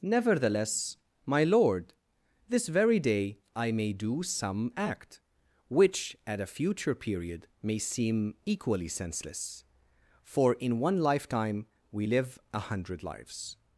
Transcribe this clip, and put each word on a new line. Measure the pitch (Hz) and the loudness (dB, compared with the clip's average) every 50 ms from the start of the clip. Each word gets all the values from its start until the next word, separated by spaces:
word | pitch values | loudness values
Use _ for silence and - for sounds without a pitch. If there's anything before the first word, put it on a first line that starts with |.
Nevertheless, | - 190 226 240 226 240 202 151 123 107 104 104 110 - - - - - - _ _ _ _ _ _ | 0 0 0 2 4 4 2 4 4 2 2 2 0 0 -2 -4 -6 -8 -12 _ _ _ _ _ _
my | - 139 147 156 | 0 2 4 4
lord, | 165 202 233 220 127 95 90 85 - _ _ _ _ _ _ _ _ _ _ _ - | 6 6 6 6 4 4 0 -4 -8 _ _ _ _ _ _ _ _ _ _ _ -2
this | 240 240 240 - | -2 0 0 2
very | 156 185 214 233 233 202 | 2 4 4 6 4 4
day | 135 117 107 101 98 101 107 _ _ _ _ | 4 2 2 2 0 -2 -4 _ _ _ _
I | 113 117 117 | -2 -2 0
may | 113 110 110 107 101 | 0 0 0 -2 -2
do | 98 107 107 123 160 180 | -2 -2 -2 -2 -2 -4
some | - - - 110 98 98 104 113 120 - | -4 -4 -4 -4 -2 -2 -2 -4 -4 -2
act, | - 208 190 117 - - _ - - _ _ _ _ _ _ _ _ _ | -4 -4 -4 -4 -6 -12 _ -20 -20 _ _ _ _ _ _ _ _ _
which | _ 123 156 196 185 190 - - - - _ _ | _ 6 6 6 6 4 -2 -8 -8 -12 _ _
at | 107 104 101 | -6 -4 -4
a | 98 | -4
future | - - - 147 190 208 - - 156 123 | -8 -4 -4 -2 -2 -2 -2 -2 -4 -4
period | - - 113 101 87 85 85 85 80 - _ _ _ | -2 -4 -4 -4 -4 -4 -6 -8 -10 -14 _ _ _
may | - 107 107 | -4 -4 -2
seem | 107 - - - - 117 110 113 110 104 107 - _ _ | -2 -4 -6 -2 0 0 0 2 0 0 -2 -4 _ _
equally | 208 208 196 - 127 107 92 87 | -4 -4 -2 0 -2 -2 -2 -2
senseless; | 82 - - 95 85 82 - - 76 - - - - - - _ _ _ _ _ _ _ _ _ _ _ _ _ | -6 -6 -6 -6 -6 -6 -8 -10 -10 -10 -10 -10 -10 -12 -16 _ _ _ _ _ _ _ _ _ _ _ _ _
for | - - 143 131 123 117 | -4 0 4 4 4 4
in | - 131 123 117 117 | 2 0 -2 0 0
one | 127 175 196 185 | 0 0 2 2
lifetime | 160 143 143 143 - - 127 113 110 107 104 104 107 _ _ _ _ _ | 2 2 2 0 0 -2 -2 0 0 0 -2 -4 -6 _ _ _ _ _
we | - 104 107 | -4 -4 0
live | 104 117 127 131 127 120 - _ _ - | 2 2 2 0 -2 -10 -20 _ _ -8
a | 107 | -8
hundred | 98 - 113 95 87 90 92 80 92 | -6 -4 -6 -6 -6 -6 -10 -8 -8
lives. | 82 - - 57 - - - - - - _ _ _ _ | -10 -10 -12 -14 -16 -16 -14 -14 -14 -16 _ _ _ _